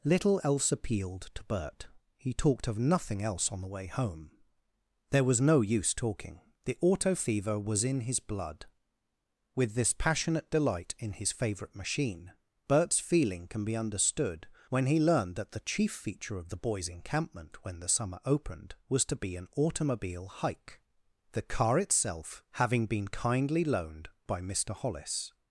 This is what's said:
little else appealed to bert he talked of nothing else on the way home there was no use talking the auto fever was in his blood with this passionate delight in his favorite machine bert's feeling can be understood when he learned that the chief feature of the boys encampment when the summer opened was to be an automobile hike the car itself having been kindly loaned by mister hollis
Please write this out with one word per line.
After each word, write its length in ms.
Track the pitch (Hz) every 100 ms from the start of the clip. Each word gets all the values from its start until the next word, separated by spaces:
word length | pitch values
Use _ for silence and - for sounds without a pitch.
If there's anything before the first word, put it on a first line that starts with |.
little 380 | 143 180 202 196
else 280 | 143 143 -
appealed 580 | 143 - 107 92 92 -
to 80 | -
bert 440 | - 104 73 - - - _ _
he 160 | 131
talked 340 | - 156 120 -
of 120 | 107
nothing 420 | 127 175 - 101
else 300 | 110 92 -
on 100 | 98
the 60 | 92
way 180 | 98
home 540 | 95 - 120 80 76 _ _ _ _ _ _ _ _
there 120 | 139
was 160 | 127 117
no 220 | 139 156
use 320 | 101 113 -
talking 480 | - 117 101 - 80 _ _
the 100 | - -
auto 320 | 175 190 190
fever 460 | 180 - 107 98 104
was 240 | 104 104
in 180 | 123 135
his 180 | 117 127
blood 460 | - 101 82 - - _ _ _ _ _ _ _ _
with 220 | - 123
this 180 | 113 117
passionate 560 | - 160 156 - 160 -
delight 460 | 156 139 90 85 -
in 160 | 110
his 180 | 98 101
favorite 440 | - 120 101 -
machine 580 | 98 92 - 135 85 90 - _ _ -
bert's 320 | 143 175 -
feeling 480 | - 175 120 90 87
can 160 | 110
be 140 | 104 113
understood 720 | 110 104 - - 120 80 - - -
when 160 | 131 131
he 120 | 160
learned 360 | 156 160 92
that 160 | 90 98
the 160 | 107 -
chief 260 | - 214
feature 440 | - - 92 - 98
of 120 | 85
the 140 | 90
boys 260 | 120 101 82
encampment 720 | 85 - 151 - 87 78 -
when 160 | 101 85
the 140 | 87
summer 260 | - 107 90
opened 480 | - 143 - 78 - - _
was 160 | 131
to 100 | -
be 200 | 131 98
an 140 | 90 92
automobile 680 | - 160 - 151 117 95 87 95
hike 520 | - 151 85 - - _ _ _ _ _
the 100 | 113
car 340 | - - 113 143
itself 680 | 202 - 107 82 - - _
having 340 | - 120 123 110
been 200 | 110 98
kindly 560 | - 120 127 139 160
loaned 460 | 156 107 80 78 78 _
by 160 | - 92
mister 320 | 92 98 -
hollis 580 | 101 131 78 - - - _ _